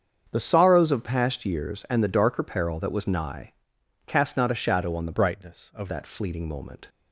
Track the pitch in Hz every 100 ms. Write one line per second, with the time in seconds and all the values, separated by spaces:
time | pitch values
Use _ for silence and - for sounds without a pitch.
0 | _ _ _ 120 - 165 185 180 160 131
1 | - 127 123 - 101 82 76 85 - 120
2 | 104 101 110 - 147 98 85 82 98 98
3 | 95 90 76 69 57 _ _ _ _ _
4 | - 151 143 - 123 117 - 92 87 85
5 | 82 80 95 - 87 - - - 95 80
6 | - - 98 85 80 73 65 65 - _
7 | _